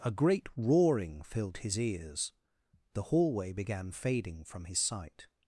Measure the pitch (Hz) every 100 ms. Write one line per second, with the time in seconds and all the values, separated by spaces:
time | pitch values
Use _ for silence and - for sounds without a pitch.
0 | 123 98 156 196 - - 113 160 170 123
1 | 85 76 - 110 101 - 107 98 117 90
2 | 80 76 - _ _ _ _ _ _ -
3 | - 160 165 107 92 92 98 98 92 -
4 | 131 127 92 80 78 92 85 90 - 107
5 | 78 - - _